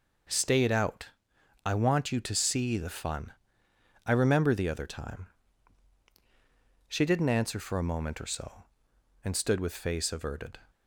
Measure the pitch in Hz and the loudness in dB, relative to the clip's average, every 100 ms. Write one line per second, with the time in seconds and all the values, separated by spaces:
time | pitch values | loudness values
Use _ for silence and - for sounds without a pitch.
0 | _ _ - - - 131 120 110 104 - | _ _ -6 -4 2 4 4 4 0 -4
1 | - _ _ _ _ _ 98 101 120 143 | -20 _ _ _ _ _ -2 2 4 2
2 | - 127 - 104 - 127 123 110 82 - | 0 -4 -2 -2 0 0 0 -2 -4 -6
3 | 82 76 76 - _ _ _ _ _ _ | -4 -6 -8 -18 _ _ _ _ _ _
4 | - 120 127 147 147 104 87 76 71 - | 0 4 6 6 4 2 0 -4 -8 -10
5 | - - 92 _ _ _ _ _ _ _ | -12 -12 -16 _ _ _ _ _ _ _
6 | _ _ _ _ _ _ _ _ _ - | _ _ _ _ _ _ _ _ _ 0
7 | 151 175 151 113 113 104 - 95 85 82 | 2 4 4 2 2 -4 -2 0 0 0
8 | 78 78 78 - - - - _ _ _ | -4 -6 -8 -8 -10 -14 -20 _ _ _
9 | _ _ 95 95 - 98 90 - 87 85 | _ _ -4 -2 0 0 0 -4 -4 -2
10 | - 82 78 71 71 - _ _ | -4 -4 -6 -8 -12 -16 _ _